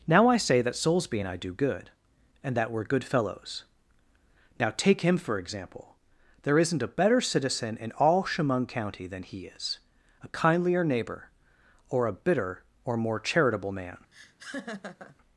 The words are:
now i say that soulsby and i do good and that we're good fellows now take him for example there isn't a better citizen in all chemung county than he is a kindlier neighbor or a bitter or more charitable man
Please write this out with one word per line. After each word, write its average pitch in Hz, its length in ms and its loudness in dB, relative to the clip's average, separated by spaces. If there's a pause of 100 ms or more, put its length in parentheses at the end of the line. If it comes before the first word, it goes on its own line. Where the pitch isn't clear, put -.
now 185 200 8
i 247 100 6
say 127 240 4
that 120 140 -2
soulsby 165 440 0
and 98 80 -4
i 90 80 -6
do 90 180 -8
good 117 380 -4 (520)
and 131 120 -4
that 117 160 0
we're 113 120 -4
good 127 200 0
fellows - 600 -4 (960)
now 110 160 -2
take 196 260 2
him 180 160 2
for 113 200 -4
example - 580 -12 (480)
there 143 140 2
isn't 165 240 2
a 110 60 -2
better 220 320 4
citizen 127 580 -2
in 113 160 -10
all 175 300 4
chemung 131 420 0
county 101 420 -6
than 92 160 -10
he 92 220 -12
is - 340 -10 (440)
a - 60 -18
kindlier 175 560 2
neighbor 113 460 -2 (580)
or 123 180 0
a 101 60 -2
bitter 104 500 -2 (220)
or 120 120 -2
more 113 220 -2
charitable 107 520 0
man 92 260 -10 (1400)